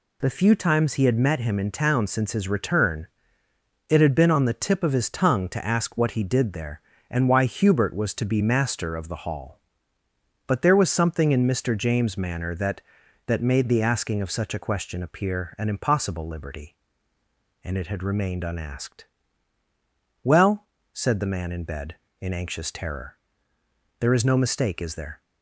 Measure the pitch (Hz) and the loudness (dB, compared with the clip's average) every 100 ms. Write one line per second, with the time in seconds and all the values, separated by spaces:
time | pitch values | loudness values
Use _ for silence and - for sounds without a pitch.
0 | _ _ - - 190 214 175 156 156 - | _ _ -4 4 4 4 4 2 2 4
1 | 131 117 135 151 117 101 101 - 151 139 | 2 4 2 0 0 -2 -2 -2 0 0
2 | 104 - 107 110 92 101 - 170 104 80 | 0 -2 -2 -4 -2 -4 0 0 0 -2
3 | 80 _ _ _ _ _ _ _ _ 156 | -10 _ _ _ _ _ _ _ _ 4
4 | 151 127 170 151 127 - - 196 160 131 | 4 4 4 4 2 -2 -2 -2 0 0
5 | - - 185 110 92 - 107 117 - - | -2 0 2 2 -2 -6 -4 -4 -4 -2
6 | 117 113 92 127 117 85 76 73 _ _ | -2 -2 0 0 0 -4 -10 -12 _ _
7 | _ 123 131 127 131 - 202 147 101 98 | _ 0 4 4 2 4 4 4 2 0
8 | 107 - 104 107 107 127 139 - 82 82 | -6 -4 -2 0 2 2 0 -4 -6 -6
9 | 82 82 85 76 65 - _ _ _ _ | -8 -10 -8 -8 -12 -20 _ _ _ _
10 | _ _ _ _ - 127 175 196 185 - | _ _ _ _ -4 2 6 6 4 4
11 | 175 - 156 131 123 127 - 107 120 120 | 2 2 2 4 2 0 -2 0 0 2
12 | 117 92 90 85 85 85 98 - _ _ | 0 -2 -6 -4 -6 -2 -2 -4 _ _
13 | _ _ - 113 120 131 123 117 113 120 | _ _ -4 0 2 2 2 2 2 0
14 | - 104 95 - 110 107 - 101 - 90 | -2 -4 -2 -4 -4 -6 -4 -4 -4 -8
15 | 90 - 95 92 87 - 107 104 - 147 | -8 -6 -4 -4 -6 -6 -4 -2 0 0
16 | - 82 80 80 71 71 73 _ _ _ | -2 -6 -8 -10 -10 -14 -16 _ _ _
17 | _ _ _ _ _ _ - 95 87 98 | _ _ _ _ _ _ -6 -4 -4 -4
18 | 95 101 95 90 85 85 76 67 - - | -2 -2 -2 -4 -4 -6 -8 -12 -14 -18
19 | - _ _ _ _ _ _ _ _ _ | -20 _ _ _ _ _ _ _ _ _
20 | _ _ 123 160 196 208 _ _ _ - | _ _ 4 6 6 2 _ _ _ -4
21 | 131 107 98 92 87 87 82 76 78 - | -2 0 -2 -2 -4 -6 -6 -6 -8 -12
22 | _ _ 95 90 87 - 76 - 85 71 | _ _ -6 -4 -6 -8 -10 -8 -8 -8
23 | 62 _ _ _ _ _ _ _ _ _ | -12 _ _ _ _ _ _ _ _ _
24 | 120 127 120 131 127 - 120 87 85 78 | 2 4 4 2 2 0 -4 -2 -8 -8
25 | 73 - _ _ | -12 -14 _ _